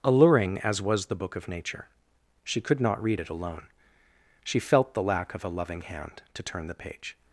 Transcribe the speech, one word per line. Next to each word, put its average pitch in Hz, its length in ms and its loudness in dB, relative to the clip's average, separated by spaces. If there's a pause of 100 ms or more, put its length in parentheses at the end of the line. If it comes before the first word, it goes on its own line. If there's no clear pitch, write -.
Alluring 131 560 6
as 104 220 0
was 98 240 2
the 110 100 -4
book 92 200 -8
of 90 120 -8
nature, - 400 -8 (560)
she - 160 -2
could 131 220 2
not 107 200 2
read 107 200 0
it 82 100 -8
alone. 85 360 -8 (800)
She - 160 0
felt - 340 2
the 104 80 0
lack 92 320 -2
of 92 100 -8
a 92 40 -6
loving 87 320 -6
hand 78 420 -12 (120)
to - 80 -12
turn 80 260 -8
the 85 60 -8
page. - 420 -14 (160)